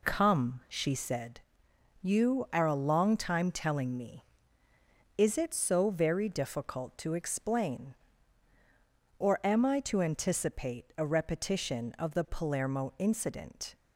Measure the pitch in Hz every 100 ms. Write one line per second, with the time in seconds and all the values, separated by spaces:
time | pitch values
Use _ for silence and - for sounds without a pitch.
0 | - - 202 170 120 127 - - - 135
1 | - 123 117 - _ _ _ _ _ _
2 | 185 208 240 262 - 170 160 143 139 156
3 | 196 220 - 170 175 - 156 147 127 123
4 | 117 - _ _ _ _ _ _ _ _
5 | _ - 214 214 226 - - 180 208 175
6 | 160 180 214 170 135 147 - 127 127 -
7 | 160 170 - - - 233 185 175 135 -
8 | _ _ _ _ _ _ _ _ _ _
9 | _ _ 202 196 196 220 262 277 - 202
10 | 165 156 - 170 160 - 131 120 - -
11 | 151 160 - 165 - 190 - 123 117 -
12 | 160 175 165 - 160 139 135 135 135 -
13 | 196 220 - - - - - - _